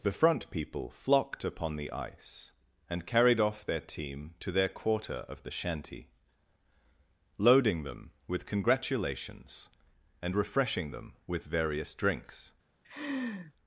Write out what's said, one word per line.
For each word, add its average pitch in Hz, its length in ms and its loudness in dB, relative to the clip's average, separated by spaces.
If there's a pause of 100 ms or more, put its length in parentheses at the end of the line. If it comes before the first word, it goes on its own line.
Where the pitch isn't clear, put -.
The 101 80 2
Front 160 380 4
people 73 400 -4
flocked - 560 2
upon 82 300 -2
the 73 160 -6
ice - 600 -10 (360)
and 85 160 -2
carried 120 340 6
off 110 260 0
their 80 160 0
team 73 580 -8
to - 120 -6
their 95 180 4
quarter 104 600 -2
of - 140 -10
the 73 80 -10
shanty, 73 580 -4 (1300)
loading 110 460 6
them 58 280 -8 (160)
with 90 200 -2
congratulations 101 1200 -2 (500)
and 90 160 -2
refreshing 98 600 0
them 57 220 -12 (120)
with 87 180 -2
various 78 500 0
drinks. - 580 -4 (1120)